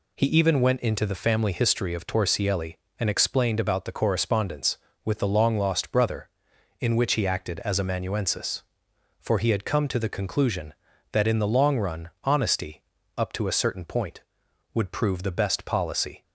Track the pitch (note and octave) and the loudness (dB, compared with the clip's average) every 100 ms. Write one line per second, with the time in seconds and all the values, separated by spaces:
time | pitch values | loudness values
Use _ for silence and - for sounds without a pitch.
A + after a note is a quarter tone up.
0 | _ - C#3 D#3+ D#3+ D3 B2+ C3 A#2 G#2+ | _ -2 4 6 6 4 4 2 0 0
1 | G#2 F#2+ A#2 A2 G#2+ F2+ D3 - F#2 E2+ | -2 0 2 2 2 2 0 0 -2 -4
2 | - A2+ G2+ - G2 F#2 E2 - _ _ | -2 0 2 0 0 0 -4 -10 _ _
3 | G#2+ G#2 - C3+ A#2+ A2 G#2 F#2+ - - | -2 0 0 2 0 0 0 -2 -4 -2
4 | G#2+ F2+ - A2+ G2 D2+ - - _ _ | 0 0 0 0 0 -2 -4 -6 _ _
5 | - G#2 G2+ G#2 A2+ A2 G2 F#2 - B2 | -4 -2 0 2 2 2 0 -2 -2 0
6 | A2+ C#2+ - _ _ _ _ _ A#2+ A2+ | 0 -2 -12 _ _ _ _ _ 0 2
7 | A#2+ - F#2+ F#2 - E2+ G#2+ F#2+ F#2+ F#2 | 0 0 0 -2 -4 -6 -2 -2 0 -2
8 | F#2 G#2 G2 - - - _ _ _ _ | -2 -2 -2 -4 -8 -10 _ _ _ _
9 | _ _ - G#2+ A#2 G2+ - D3+ D3 B2 | _ _ -2 0 2 0 0 0 0 0
10 | G#2+ - G2 - C3+ F2+ D#2 - _ _ | -2 -4 -2 0 0 0 -10 -16 _ _
11 | _ G#2+ A2 A2+ G#2 A#2+ D3 C3+ G2 E2 | _ 0 2 2 2 2 2 2 -2 -4
12 | E2 _ - C#3+ A2+ - D#2 - _ _ | -10 _ -2 0 0 -2 -6 -12 _ _
13 | _ - A2+ - G2+ - A#2+ F#2+ F2 B2 | _ -4 -4 -2 -2 0 -2 -2 -6 -4
14 | F2+ - _ _ _ _ _ A2+ G#2 - | -4 -8 _ _ _ _ _ -4 -4 0
15 | G#2+ F#2 F#2+ F2+ G2+ - - G#2 E2+ D2+ | 0 0 -4 -2 -2 -2 -2 -2 -2 -4
16 | D2+ - _ | -6 -10 _